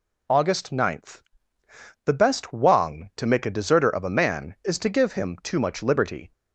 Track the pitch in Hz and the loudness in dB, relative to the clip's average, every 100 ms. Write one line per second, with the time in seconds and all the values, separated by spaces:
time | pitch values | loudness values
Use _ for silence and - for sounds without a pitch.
0 | _ _ _ 135 156 185 - 131 110 80 | _ _ _ 2 2 -2 -4 0 0 -2
1 | - - _ _ _ _ _ - - _ | -14 -20 _ _ _ _ _ -20 -20 _
2 | - 139 233 269 - 113 143 139 82 76 | -2 2 2 2 -8 2 4 4 2 -6
3 | 98 - 113 123 120 101 101 160 131 95 | -16 -6 0 0 0 -6 2 4 4 0
4 | 92 107 156 80 71 - 202 170 220 233 | -2 0 0 -2 -8 -8 -6 -4 -2 0
5 | 240 - 92 87 - 180 98 - 113 143 | 0 -2 -6 -8 -6 -2 -2 -2 0 0
6 | 107 69 - _ _ | 0 -6 -16 _ _